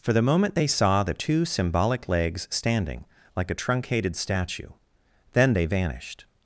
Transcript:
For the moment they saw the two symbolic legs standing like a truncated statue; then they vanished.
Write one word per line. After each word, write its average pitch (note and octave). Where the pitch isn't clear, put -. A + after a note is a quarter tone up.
For A#2
the A2+
moment E3
they D#3
saw G2+
the F#2
two D#3+
symbolic F#2+
legs E2+
standing F#2+
like F#2
a E2
truncated A#2+
statue; -
then B2+
they E2+
vanished. F2+